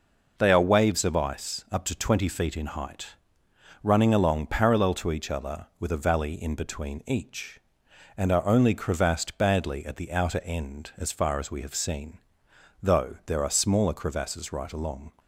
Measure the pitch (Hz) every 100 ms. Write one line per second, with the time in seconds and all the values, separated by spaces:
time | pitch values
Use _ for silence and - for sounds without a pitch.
0 | _ _ _ _ 104 90 90 104 110 90
1 | 90 80 69 69 - - - 95 - -
2 | - 107 92 - 82 80 73 76 69 -
3 | - - _ _ _ _ - - 104 104
4 | 113 107 87 78 78 - 113 110 95 87
5 | 90 78 - 71 69 78 - _ 85 80
6 | 82 80 76 82 80 78 80 - 73 73
7 | - 123 - - - - _ _ _ -
8 | - - 92 87 98 117 120 98 - 85
9 | 87 82 - - 101 98 78 69 76 69
10 | 87 87 90 92 - 85 69 71 76 -
11 | 76 - 78 71 69 71 69 - - 76
12 | 76 - _ _ _ _ - _ 95 85
13 | 64 - - 80 71 - - 101 98 73
14 | 80 73 67 82 76 71 69 80 78 69
15 | 76 _